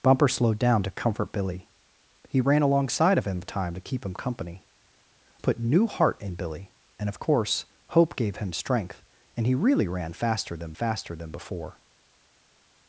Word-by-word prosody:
Bumper 135 +2 +7
slowed 115 -4 +2
down 120 -4 +4
to 95 - -4
comfort 110 0 -2
Billy. 95 -2 -4 0.6
He 130 - +2
ran 140 +4 +4
alongside 140 +6 +4
of - - +1
him 95 -3 -3
a - - -11
time 90 -3 -4
to 90 - -9
keep 130 0 -6
him 95 - -4
company. 95 -5 -7 0.7
Put - - 0
new 140 - +4
heart 220 - +1
in 100 -3 -7
Billy, 85 +1 -8 0.3
and 105 - -3
of 100 - -6
course - - +2 0.2
hope 170 -1 +4
gave 105 -5 -1
him 100 -5 -5
strength 80 - -2 0.3
and 115 - 0
he 130 - +4
really 235 - +4
ran 85 -2 -5
faster 110 -3 -2
than 85 -1 -9
faster 110 -1 -3
than 80 -1 -11
before. 75 - -9
105 Hz, 175 wpm, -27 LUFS, 90-130 Hz, 0.7 s, Bumper